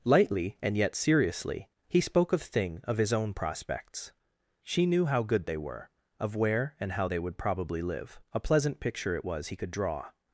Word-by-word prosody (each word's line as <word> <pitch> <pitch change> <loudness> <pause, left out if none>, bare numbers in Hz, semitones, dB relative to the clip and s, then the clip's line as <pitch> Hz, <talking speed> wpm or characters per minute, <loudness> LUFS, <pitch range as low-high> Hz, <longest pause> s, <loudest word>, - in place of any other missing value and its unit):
Lightly 95 +4 +5
and 105 - 0
yet 105 -2 +2
seriously 155 - +2 0.2
he 175 - +5
spoke 175 +1 +3
of 180 - +4
thing 90 - -2
of 120 -2 -1
his 110 0 +3
own 110 -2 0
prospects. 80 -5 -6 0.5
She 175 - +2
knew 175 0 +4
how 125 -6 +2
good 110 -5 +1
they 80 - -3
were. 75 -1 -9 0.3
Of 110 0 -3
where 110 +6 +1
and 95 -1 -4
how 95 -1 0
they 90 -2 -1
would 85 0 -6
probably 85 -3 -2
live; 85 0 -6
a - - 0
pleasant 150 -2 +2
picture - - -2
it - - -6
was - - -4
he - - -7
could - - -6
draw. - - -3
110 Hz, 195 wpm, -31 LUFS, 90-140 Hz, 0.5 s, Lightly